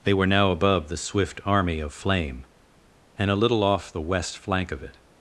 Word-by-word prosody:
They 100 - +3
were 95 -1 +3
now 100 0 +5
above 90 -2 +2
the - - -7
swift - - -2
army 95 -5 +1
of 75 -1 -8
flame 75 -11 -3 0.7
and 100 -1 0
a 100 - +3
little 115 0 +3
off 100 -4 +1
the 85 - -6
west 90 +1 -3
flank 95 -3 -3
of - - -8
it. - - -17
95 Hz, 205 wpm, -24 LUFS, 85-100 Hz, 0.7 s, now